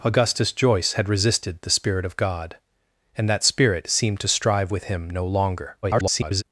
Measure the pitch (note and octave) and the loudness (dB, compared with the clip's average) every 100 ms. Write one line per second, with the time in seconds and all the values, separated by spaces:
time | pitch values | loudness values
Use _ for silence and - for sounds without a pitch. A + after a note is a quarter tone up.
0 | A#2+ A#2+ A#2 - A2+ - C3 G2+ - - | 2 2 2 0 -2 2 2 4 0 -2
1 | G2+ G#2 G2 - - E2+ - - G#2 F#2 | 0 2 2 0 -4 -10 -2 -2 0 -2
2 | F2+ - G2 F2 E2 - _ _ _ _ | -4 -2 -2 -2 -8 -14 _ _ _ _
3 | _ - G#2+ G#2 - - B2+ F2 - - | _ -2 0 2 0 4 2 2 -2 0
4 | A2+ G2+ G2 - A2+ G2+ F#2+ G2 - F2+ | 0 0 -2 2 2 2 0 -4 -4 -6
5 | E2+ F2+ F2+ G2 G2 F2+ D2 - G2+ F2+ | -4 -4 0 2 0 -2 -8 -6 0 2
6 | F#2+ - D#2+ G2 - | 2 0 -2 -2 -2